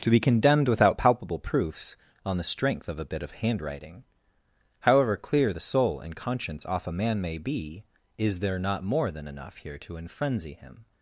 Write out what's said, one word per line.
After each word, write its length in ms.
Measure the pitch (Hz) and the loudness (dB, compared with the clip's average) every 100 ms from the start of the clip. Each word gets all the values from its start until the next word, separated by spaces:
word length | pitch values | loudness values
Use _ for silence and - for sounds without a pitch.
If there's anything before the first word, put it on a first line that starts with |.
To 80 | 120 | 6
be 100 | 113 | 4
condemned 480 | 139 117 135 147 131 | 6 6 6 6 4
without 300 | 110 104 - | 6 6 6
palpable 420 | 123 117 90 82 | 4 4 -2 -6
proofs, 560 | - 143 82 - - - _ _ | -2 0 0 -6 -12 -14 _ _
on 120 | 101 92 | -4 -2
the 60 | |
strength 460 | - - 135 71 - | -2 0 -2 -2 -6
of 100 | 78 | -8
a 60 | |
bit 180 | 76 78 | -6 -6
of 80 | - | -8
handwriting! 720 | - 110 107 76 71 78 87 - _ _ _ _ _ _ _ | -4 -2 -2 -4 -8 -12 -18 -20 _ _ _ _ _ _ _
However 360 | - 135 123 101 | 4 6 4 -2
clear 360 | - 147 123 | 0 2 2
the 80 | 82 | 0
soul 400 | - 131 120 69 | -2 0 0 -2
and 160 | 82 82 | -8 -8
conscience 500 | - 127 - 76 - | -6 -4 -6 -8 -4
off 220 | 90 - | -4 -4
a 40 | |
man 280 | 85 113 107 | -2 -2 0
may 180 | 90 80 | -2 -4
be, 460 | 95 143 78 87 - _ _ - | -4 -4 -6 -12 -18 _ _ -2
is 220 | 110 92 | -2 0
there 200 | 98 92 | -2 0
not 240 | 92 98 | -2 -2
more 280 | 92 143 120 | -2 -2 -2
than 160 | 78 73 | -4 -10
enough 300 | 71 67 - | -12 -14 -14
here 200 | - 71 | -14 -14
to 180 | - 82 | -12 -10
enfrenzy 560 | 85 - 143 117 80 | -12 -6 -2 -2 -4
him 320 | 69 65 85 _ _ | -14 -20 -20 _ _